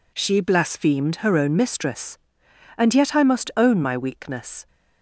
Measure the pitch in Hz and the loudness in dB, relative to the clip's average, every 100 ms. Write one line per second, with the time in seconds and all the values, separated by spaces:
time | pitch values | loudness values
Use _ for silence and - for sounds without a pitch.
0 | _ - - 196 175 180 156 - 156 139 | _ -10 0 0 2 0 0 -2 0 2
1 | 143 165 220 170 143 160 247 - 143 110 | 0 -2 0 2 2 2 0 -2 -6 -8
2 | - - _ _ _ _ - - 233 247 | -14 -18 _ _ _ _ -20 0 2 4
3 | 285 302 269 254 - - 247 208 135 127 | 2 2 2 2 -2 2 2 2 0 -2
4 | 131 - - 127 - - - _ _ _ | -6 -8 -10 -10 -10 -20 -20 _ _ _